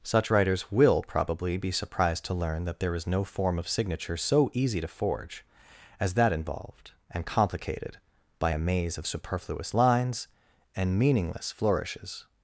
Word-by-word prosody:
Such 110 0 +2
writers 95 -3 +3
will - - +6
probably 90 +2 -2
be 95 0 -4
surprised 85 -2 0
to - - -3
learn 85 -1 -3
that 85 -1 -6
there 90 -2 -1
is 85 0 -5
no 95 +2 0
form 95 -2 -1
of 85 - -7
signature 85 -5 -2
so 140 - +4
easy 125 -7 0
to 80 - -5
forge - - -5 0.6
as 95 -3 0
that 115 +1 +5
involved 80 -2 -7 0.2
and - - -5
complicated - - -1 0.4
by 80 0 +2
a 80 -1 -1
maze 85 0 -1
of - - -7
superfluous - - -5
lines 125 +1 +3 0.5
and 95 +1 0
meaningless 120 - +2
flourishes. - - -2
95 Hz, 160 wpm, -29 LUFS, 85-110 Hz, 0.6 s, will